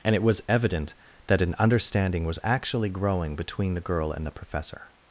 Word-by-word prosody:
And 110 0 +4
it 110 - 0
was 110 -3 +4
evident 105 -10 +1 0.3
that 95 -1 +4
an 90 -2 +1
understanding 100 -6 +3
was 80 0 -2
actually 120 -2 0
growing 95 -5 -2
between 90 +3 -3
the 90 - -4
girl 80 -3 -2
and 80 +1 -7
the 75 - -6
professor. - - -8
95 Hz, 190 wpm, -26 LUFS, 85-110 Hz, 0.3 s, And